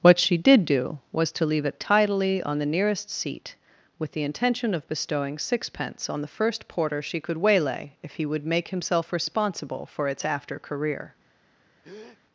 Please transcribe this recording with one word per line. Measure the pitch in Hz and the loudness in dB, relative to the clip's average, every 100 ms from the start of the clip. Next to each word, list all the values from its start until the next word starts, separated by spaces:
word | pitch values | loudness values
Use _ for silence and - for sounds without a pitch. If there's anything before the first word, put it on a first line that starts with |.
What | 175 175 | 10 8
she | - | 4
did | 170 262 262 | 4 8 8
do | 160 139 127 143 _ | 6 0 0 -8 _
was | 160 160 | -2 -2
to | - | 0
leave | 156 156 | 0 0
it | 143 - | -2 -6
tidily | - 208 208 196 190 190 | 2 2 4 2 0 0
on | - 147 | -2 -2
the | |
nearest | 147 165 208 202 - | 0 0 0 -2 -6
seat, | - - 131 - - _ _ _ _ | -8 -8 -8 -14 -20 _ _ _ _
with | 151 | -6
the | 156 | -4
intention | 147 - 247 240 233 | -4 0 0 0 -2
of | 170 - | -2 -4
bestowing | 160 - 147 139 147 | -6 -2 -2 -2 -6
sixpence | - 240 - - 131 - - | -4 -4 -4 -8 -8 -8 -6
on | 147 | -6
the | 147 | -6
first | - 220 - - | -2 -2 -2 -8
porter | - 156 147 | -4 -2 -2
she | - 165 | -6 -8
could | - 165 | -4 0
waylay | 208 202 143 120 143 _ | 4 4 2 -4 -10 _
if | 156 | -14
he | - | -6
would | 151 151 | -4 -2
make | 151 165 170 | 0 -2 -2
himself | 185 - 170 165 | -6 0 -2 0
responsible | 170 - - 208 - 151 131 - | -4 -2 -2 -2 -4 -8 -8 -8
for | - 143 | -4 -4
its | 139 | -2
after | 156 143 - 147 | -4 -4 -6 -12
career. | - 143 151 143 - _ _ _ _ _ _ _ - 208 233 233 _ | -8 -4 -2 -4 -8 _ _ _ _ _ _ _ -20 -18 -18 -20 _